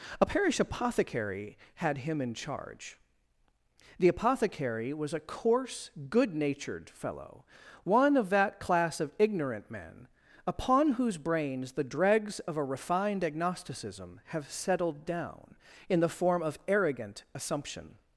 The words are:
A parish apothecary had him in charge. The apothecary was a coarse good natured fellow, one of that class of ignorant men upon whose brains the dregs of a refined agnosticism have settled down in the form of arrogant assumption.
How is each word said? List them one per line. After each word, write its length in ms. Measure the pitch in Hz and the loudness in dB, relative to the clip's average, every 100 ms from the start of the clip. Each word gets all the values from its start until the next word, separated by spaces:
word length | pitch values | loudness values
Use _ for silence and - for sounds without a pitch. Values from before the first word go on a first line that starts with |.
| - - | -14 0
A 60 | |
parish 360 | 196 320 392 - | 2 4 2 2
apothecary 960 | 196 - 247 226 202 131 104 95 104 - - - | -2 0 -2 0 0 -2 -2 -4 -8 -14 -20 -2
had 240 | 165 139 | -2 -2
him 220 | 131 156 | -2 -2
in 120 | 123 | -4
charge. 640 | 110 - 131 - - - - _ _ _ _ _ _ _ _ - - | -6 -8 -8 -10 -14 -18 -20 _ _ _ _ _ _ _ _ -20 2
The 100 | 175 | 4
apothecary 880 | 170 226 262 208 - 131 113 120 | 4 0 2 0 0 -2 -2 -4
was 200 | 151 151 | -4 -4
a 60 | 156 | -6
coarse 720 | - - 226 240 262 - - - 139 | -8 -2 2 2 0 -10 -14 -14 0
good 260 | 220 254 | 2 2
natured 540 | 156 147 139 - 87 80 | 0 -2 -2 -6 -8 -10
fellow, 560 | - 135 71 - - _ - - - | -8 -8 -8 -12 -18 _ -20 -20 -12
one 320 | - 226 285 277 | 2 4 6 4
of 140 | 190 | 4
that 300 | 196 202 - | 4 2 0
class 400 | - 175 165 - | 2 2 2 -2
of 140 | 147 - | -6 2
ignorant 520 | 220 196 139 107 - | 2 4 -2 -4 -8
men 380 | 110 82 95 123 _ _ - - | -12 -12 -18 -20 _ _ -6 -6
upon 440 | - - 262 311 | -4 2 4 4
whose 260 | 240 240 170 | 2 0 -2
brains 540 | 151 165 147 131 127 | 0 0 0 -4 -4
the 120 | - | -4
dregs 560 | 131 139 190 220 208 - | -2 2 4 4 2 -8
of 160 | - 156 | -4 -2
a 80 | |
refined 580 | 135 131 - 180 208 196 | -2 -4 -2 0 0 0
agnosticism 960 | 170 151 175 175 - 131 110 95 87 87 - | -2 0 -2 -2 -10 -8 -8 -10 -14 -16 -8
have 220 | 165 143 | -8 -6
settled 540 | - - 180 170 147 | -6 0 2 0 -2
down 520 | 151 170 143 - - - - - - | -6 -6 -6 -10 -20 -20 -20 -20 0
in 100 | 175 | 2
the 80 | 165 | 2
form 340 | - 180 175 | 2 2 2
of 160 | 156 139 - | 0 -4 0
arrogant 580 | 202 175 123 104 - - | 2 2 0 -8 -12 -16
assumption. 600 | 127 - 151 143 - 80 - _ | -10 -4 -4 -4 -12 -14 -20 _